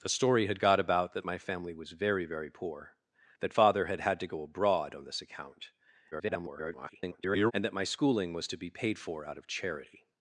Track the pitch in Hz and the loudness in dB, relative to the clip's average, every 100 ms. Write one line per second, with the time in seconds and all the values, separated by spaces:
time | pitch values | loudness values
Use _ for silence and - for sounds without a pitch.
0 | - - 131 123 101 95 101 98 92 87 | -4 2 4 4 2 4 6 6 6 2
1 | 90 107 90 90 - 90 87 80 80 80 | 2 -4 -4 -6 -4 -6 -6 -10 -14 -2
2 | 104 98 82 78 76 - 90 73 76 _ | 0 0 -2 -6 -8 -8 -10 -8 -16 _
3 | _ _ _ _ 95 - 107 98 87 90 | _ _ _ _ 0 8 8 8 0 0
4 | 98 92 92 80 76 80 101 90 73 71 | 0 0 -2 -6 -8 2 4 4 0 -10
5 | 69 - - - 69 - - _ _ _ | -10 -12 -10 -14 -14 -14 -20 _ _ _
6 | _ 78 104 90 87 71 80 65 65 - | _ -6 -4 -4 -6 -8 -10 -8 -14 -10
7 | 90 - 92 101 110 104 104 95 95 - | -10 -6 -2 2 2 2 -2 -2 -4 0
8 | 143 113 90 85 - 85 87 - 110 101 | 2 2 -2 -4 -8 -8 -10 -4 -4 -4
9 | - 80 73 73 - - 95 76 - - | -6 -8 -8 -12 -10 -6 -6 -6 -12 -20
10 | _ _ | _ _